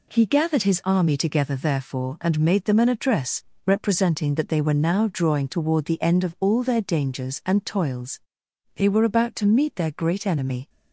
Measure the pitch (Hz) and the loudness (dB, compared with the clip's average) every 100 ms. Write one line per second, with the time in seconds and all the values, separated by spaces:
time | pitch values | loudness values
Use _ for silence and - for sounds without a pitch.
0 | _ - 214 285 330 277 202 180 185 190 | _ 0 2 2 2 0 2 0 0 2
1 | 165 143 156 151 139 135 156 139 - 131 | 2 2 0 0 0 -2 -2 -2 -4 -6
2 | 127 139 170 151 156 196 - 208 240 240 | -6 -4 -2 0 2 2 2 2 2 0
3 | 269 190 127 - - - - 196 - 185 | 0 -2 -2 -8 -12 -8 -2 0 0 0
4 | 180 156 147 143 - 156 151 147 160 190 | 0 0 0 -2 0 0 2 2 2 0
5 | 220 - 170 147 135 175 156 160 151 160 | -2 0 0 0 -2 -4 0 -2 -2 -2
6 | 170 180 175 - 190 226 247 233 202 156 | 2 2 0 -2 0 0 0 -2 0 -2
7 | 139 127 127 - - 196 - 202 151 127 | -2 -4 -8 -6 -2 -2 0 -2 -2 -4
8 | 123 - _ _ _ _ _ - 202 208 | -10 -12 _ _ _ _ _ -2 0 2
9 | 226 226 233 - 202 226 302 - 160 - | 2 2 0 0 2 4 2 -2 -4 -2
10 | 165 190 202 156 131 123 139 _ _ | -2 0 -2 -2 -2 -6 -8 _ _